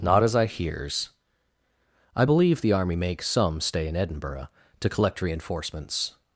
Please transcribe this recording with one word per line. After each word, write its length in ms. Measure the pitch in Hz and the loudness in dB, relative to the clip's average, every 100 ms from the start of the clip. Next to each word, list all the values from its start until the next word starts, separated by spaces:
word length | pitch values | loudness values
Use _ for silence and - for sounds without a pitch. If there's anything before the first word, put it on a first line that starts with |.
'Not 220 | 87 98 | 6 4
as 120 | 113 | 6
I 120 | 117 110 | 2 0
hears; 640 | - 85 78 71 - - _ _ _ _ _ _ _ _ _ _ | -2 -6 -4 -6 -6 -8 _ _ _ _ _ _ _ _ _ _
I 100 | - | 0
believe 380 | 127 156 180 156 | 4 4 4 4
the 100 | 110 | 2
army 240 | 95 90 | 2 2
makes 320 | 87 90 87 | 0 -2 -4
some 360 | - 123 92 80 | -2 0 0 0
stay 260 | - 85 78 | -4 -4 -2
in 100 | 82 | -2
Edinburgh 520 | 95 78 73 67 139 _ _ _ | -4 -4 -8 -10 -12 _ _ _
to 100 | - | -2
collect 340 | - 101 - | 2 0 0
reinforcements.' 960 | 90 80 - 85 - 78 - - - _ _ | -4 -4 -6 -8 -6 -12 -8 -6 -8 _ _